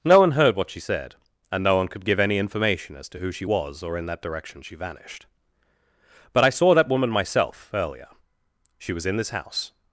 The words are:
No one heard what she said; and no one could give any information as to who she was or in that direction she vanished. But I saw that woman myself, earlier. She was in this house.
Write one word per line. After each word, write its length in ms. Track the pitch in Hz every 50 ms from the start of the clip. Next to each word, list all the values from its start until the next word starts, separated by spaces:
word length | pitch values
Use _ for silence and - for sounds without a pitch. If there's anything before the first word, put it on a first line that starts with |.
| _
No 160 | 156 180 196
one 120 | 190 170
heard 240 | 135 147 151 127 98
what 140 | 95 92 -
she 100 | - 113
said; 360 | - - 101 73 67 62 - _ _ _ _ _ _ _
and 120 | - 95 95
no 120 | 98 95
one 120 | 95 92
could 180 | 92 - 104 98
give 140 | 104 101 92
any 180 | 101 101 101
information 580 | 101 101 101 - 107 107 107 95 87 - - 76
as 120 | 69 67 -
to 100 | - -
who 120 | 92 95
she 140 | 87 -
was 400 | 95 101 107 95 76 71 73 80
or 140 | 87 82 85
in 100 | 85 85
that 160 | 85 85 -
direction 380 | - 85 80 80 - - - 69
she 140 | 69 - 82
vanished. 520 | 80 90 90 78 - - - - - - _ _ _ _ _ _ _ _ _ _ _ _ _ _ _ _ _ _ - _ _
But 120 | _ 127 123
I 60 | 135
saw 240 | - - 175 185 175
that 140 | 160 - 120
woman 200 | 131 131 131 120
myself, 600 | 110 104 95 - - 123 90 - - - - _
earlier. 340 | - 101 87 76 67 60 64 _ - _ _ _ _ _ _ _ _ _ _ _ _
She 160 | _ - -
was 120 | 92 85 82
in 120 | 95 98
this 140 | 113 110 -
house. 420 | - 95 - - - - - - _ _ _ _